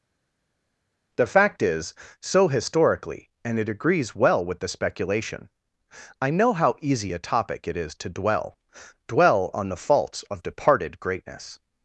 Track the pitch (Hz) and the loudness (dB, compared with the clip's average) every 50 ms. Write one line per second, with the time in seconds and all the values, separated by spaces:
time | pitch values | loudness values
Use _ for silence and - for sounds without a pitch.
0 | _ _ _ _ _ _ _ _ _ _ _ _ _ _ _ _ _ _ _ _ | _ _ _ _ _ _ _ _ _ _ _ _ _ _ _ _ _ _ _ _
1 | _ _ _ - 123 110 - 190 202 202 - - 117 92 80 80 - - - - | _ _ _ 0 0 6 6 6 6 6 2 0 0 0 0 -2 -4 -8 -14 -18
2 | - - - _ - - - - 196 160 139 123 - - - 160 165 123 95 - | -20 -20 -20 _ -10 0 2 4 4 4 2 -2 -4 -2 0 2 4 4 2 0
3 | - 82 73 - - _ _ _ _ 117 113 113 107 107 107 - - 156 190 170 | -4 -10 -10 -12 -14 _ _ _ _ -4 -2 -2 -2 -2 -4 -2 0 0 2 2
4 | 123 104 - 95 117 156 185 110 90 87 87 - - 92 - _ 98 90 - - | -2 -4 0 2 4 4 4 2 0 -2 -4 -6 -6 -8 -4 _ -4 -4 -2 -4
5 | 98 85 98 113 110 - - - - - _ _ _ _ _ _ _ _ - - | -2 -2 -2 -2 -2 -6 -10 -12 -14 -20 _ _ _ _ _ _ _ _ -20 -20
6 | - - - _ 131 135 156 180 220 254 214 165 165 127 - - - 143 139 117 | -20 -20 -8 _ -2 0 2 2 2 2 2 4 2 2 2 0 0 0 0 0
7 | 101 95 90 85 - - 131 117 107 - - - - 90 80 85 82 78 - _ | 0 -4 -6 -6 -4 -2 -2 -2 0 -2 -6 -6 -6 -6 -4 -4 -6 -6 -8 _
8 | - 101 87 - 92 104 107 90 - - _ _ _ _ _ - - - _ _ | -10 -8 -6 -2 0 0 0 0 -2 -6 _ _ _ _ _ -20 -20 -20 _ _
9 | _ - 113 135 175 170 123 98 92 - - 110 101 95 90 - - - 147 131 | _ -2 2 4 6 6 4 4 0 -2 -2 -4 -4 -4 -6 -8 2 2 4 4
10 | 76 - - - - _ 101 87 - 90 - - - 156 143 107 82 73 - _ | 2 -2 -10 -14 -10 _ -10 -8 -8 -12 -12 -10 -4 -4 -2 -2 -2 -8 -10 _
11 | - 92 92 90 _ - 69 - - - - _ _ _ _ _ | -6 -4 -4 -4 _ -16 -18 -16 -18 -18 -20 _ _ _ _ _